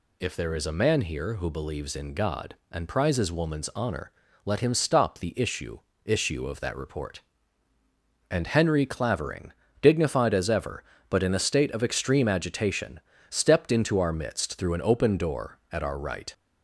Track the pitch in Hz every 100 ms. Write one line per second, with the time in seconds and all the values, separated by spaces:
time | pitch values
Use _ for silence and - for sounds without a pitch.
0 | _ _ 90 - 85 80 76 80 131 160
1 | 87 76 95 110 85 78 76 73 71 71
2 | 71 69 104 71 - - _ 85 82 131
3 | 151 127 92 85 82 78 - - 117 76
4 | - _ _ _ - 104 123 123 - 160
5 | 90 - 87 - 123 - 60 - _ _
6 | - 107 - 69 65 71 67 62 69 -
7 | 67 - _ _ _ _ _ _ _ _
8 | _ _ _ 90 82 147 165 151 139 -
9 | 120 92 71 - - _ _ _ 143 160
10 | 151 135 117 98 92 104 - - _ -
11 | _ 95 92 95 - 143 147 113 117 -
12 | - 139 117 95 87 - 104 - 104 87
13 | _ _ _ - - 160 - 117 104 98
14 | 85 80 73 - - - 90 85 82 120
15 | 117 95 85 64 52 - _ 82 71 71
16 | 71 62 - - _ _